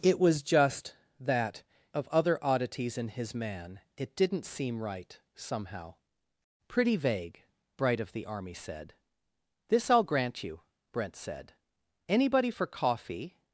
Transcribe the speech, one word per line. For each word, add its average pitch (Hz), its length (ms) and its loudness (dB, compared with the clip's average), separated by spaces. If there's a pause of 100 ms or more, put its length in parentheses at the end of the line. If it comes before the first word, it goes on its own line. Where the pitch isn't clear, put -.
It 185 160 4
was 165 220 4
just - 540 2 (240)
that 123 440 -2 (300)
of 147 160 -2
other 160 340 2
oddities 123 540 -2
in 117 120 -4
his 113 260 -6
man, 98 460 -8 (160)
it - 180 -8
didn't 185 300 0
seem 120 360 -6
right, 98 380 -8 (140)
somehow." 95 640 -8 (720)
"Pretty 240 280 2
vague," 110 480 -2 (340)
Bright 123 220 2
of 107 120 -6
the 104 160 -6
Army 95 260 -8
said. 78 400 -12 (760)
"This 226 200 2
I'll 240 140 8
grant 131 400 0
you." 80 180 -10 (320)
Brent 104 220 -4
said. 69 380 -10 (540)
"Anybody 247 440 4
for 185 160 -4
coffee?" 120 720 -2 (160)